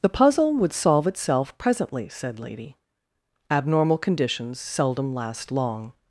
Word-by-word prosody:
"The 200 - +4
puzzle 285 +7 +5
would 180 - +1
solve 150 -2 +4
itself 135 -8 -1
presently," 195 - -2
said 125 -4 -9
lady. 115 +3 -13 0.7
"Abnormal 155 +2 +2
conditions 130 -8 -2
seldom 135 -1 -2
last 115 -2 -7
long." 120 -3 -4
140 Hz, 130 wpm, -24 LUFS, 125-180 Hz, 0.7 s, puzzle